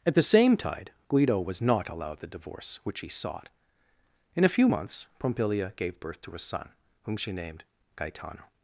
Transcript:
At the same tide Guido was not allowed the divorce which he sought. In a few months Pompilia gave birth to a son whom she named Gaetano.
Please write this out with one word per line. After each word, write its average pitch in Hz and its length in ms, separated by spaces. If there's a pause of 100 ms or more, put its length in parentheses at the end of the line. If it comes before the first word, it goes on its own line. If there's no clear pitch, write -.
At 165 100
the 170 60
same 233 360
tide - 340 (180)
Guido 135 300
was 92 220
not 113 280
allowed 80 300
the 85 80
divorce - 560
which - 180
he - 80
sought. - 400 (840)
In 170 80
a 185 60
few 254 180
months 101 420 (100)
Pompilia 104 580
gave 90 240
birth 82 220
to - 120
a 85 40
son - 320 (340)
whom 107 120
she 104 160
named 85 320 (320)
Gaetano. 78 540 (140)